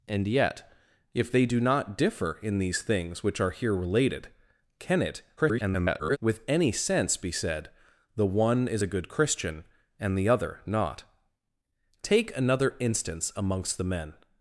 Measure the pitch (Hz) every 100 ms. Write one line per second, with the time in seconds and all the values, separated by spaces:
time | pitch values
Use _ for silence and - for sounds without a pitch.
0 | - 101 101 127 110 - - - _ _
1 | _ - 117 127 123 120 123 139 104 98
2 | 175 - 85 76 107 101 92 - - 101
3 | 85 87 104 - 95 - 120 95 90 107
4 | 131 71 - - _ _ _ _ - 180
5 | 92 - _ - 156 117 101 92 87 -
6 | - 85 113 110 - 156 151 - - 185
7 | 92 - 92 - 87 78 76 _ _ _
8 | _ - 101 101 110 123 123 107 98 92
9 | 87 - 151 - 87 78 - _ _ _
10 | 104 95 101 120 82 - - 107 82 -
11 | - _ _ _ _ _ _ _ _ _
12 | - 214 226 - 123 131 135 - 120 110
13 | - 82 - - 98 95 87 - 92 90
14 | 78 - _ _